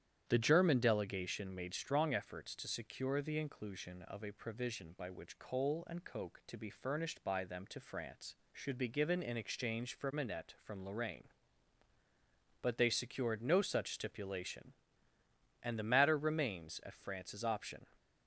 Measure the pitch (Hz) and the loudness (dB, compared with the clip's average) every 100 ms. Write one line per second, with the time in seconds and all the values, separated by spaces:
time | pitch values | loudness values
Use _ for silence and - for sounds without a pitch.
0 | _ _ _ 120 113 160 185 127 117 107 | _ _ _ 4 8 8 8 6 6 6
1 | 101 98 90 - 95 92 90 - - 143 | 2 -2 -2 -4 -4 -4 -4 -4 0 2
2 | 156 113 - 87 - - 117 - 113 - | 4 0 -2 -10 -8 -10 -6 -6 -8 -4
3 | 131 143 143 151 151 - 107 95 - 90 | 0 0 0 -2 -2 -6 -6 -6 -8 -10
4 | 92 104 107 104 113 110 123 110 82 87 | -8 -6 -8 -6 -8 -2 -2 -2 -8 -6
5 | 92 92 87 - - 127 139 160 - 175 | -6 -6 -10 -12 -4 0 2 0 -4 -8
6 | - 113 90 - - 110 107 - 131 147 | -6 -6 -6 -8 -14 -8 -8 -6 -4 -2
7 | 160 - 101 95 92 90 95 135 - 92 | -4 -4 -2 0 -2 -6 -6 -12 -6 -6
8 | 73 - - - _ - - 127 123 135 | -6 -10 -14 -14 _ -6 -4 -2 0 2
9 | 151 180 120 117 - - 120 113 127 - | 2 2 0 -2 -2 -2 0 0 -2 -2
10 | 139 147 123 82 - - - 101 95 107 | -2 0 -2 -4 -6 -16 -10 -6 -4 -2
11 | 113 69 - _ _ _ _ _ _ _ | -2 -4 -14 _ _ _ _ _ _ _
12 | _ _ _ _ _ _ 127 117 120 - | _ _ _ _ _ _ -2 4 4 4
13 | 120 - 120 110 120 185 196 117 104 - | -2 0 0 0 4 4 6 0 0 -4
14 | 110 - 98 95 90 - - - _ _ | -4 -4 -2 -2 -2 -8 -12 -20 _ _
15 | _ _ _ _ _ _ 120 113 107 127 | _ _ _ _ _ _ -2 0 4 6
16 | 143 151 151 156 131 92 78 - - - | 6 4 2 2 0 -2 -8 -8 -10 -8
17 | - 95 92 104 113 107 - - - - | -6 -6 -6 -2 0 0 -4 -10 -14 -20
18 | _ _ | _ _